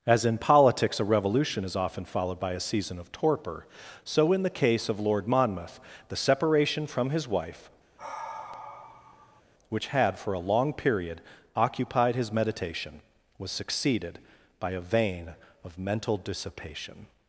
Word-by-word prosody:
As 115 0 +5
in 115 -1 +2
politics 130 -5 +6
a - - +2
revolution 105 +3 +2
is 95 -2 -6
often 95 0 -3
followed 90 +1 -4
by 95 -1 -3
a 90 - -6
season 90 -1 -3
of 85 0 -15
torpor, - - -2 0.4
so 155 +4 +4
in 190 - +1
the 185 - +1
case 115 -9 +1
of 110 -2 -2
Lord 105 0 0
Monmouth 115 -9 +1 0.3
the - - -8
separation 150 +1 +3
from 130 -3 -2
his 160 0 -2
wife, - - -5 2.0
which - - -3
had - - +2
for 100 - -5
a 95 - -3
long 115 +11 +1
period 85 -9 -1 0.4
occupied 120 -1 +2
his 125 -4 -2
meditation, 110 0 -3 0.4
was - - -7
succeeded - - -2 0.4
by 90 - -3
a 95 - -4
vein 90 -3 -1 0.3
of 90 -2 -15
mental 105 +3 -2
dissipation. 90 - -9
110 Hz, 145 wpm, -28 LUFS, 95-125 Hz, 2.0 s, politics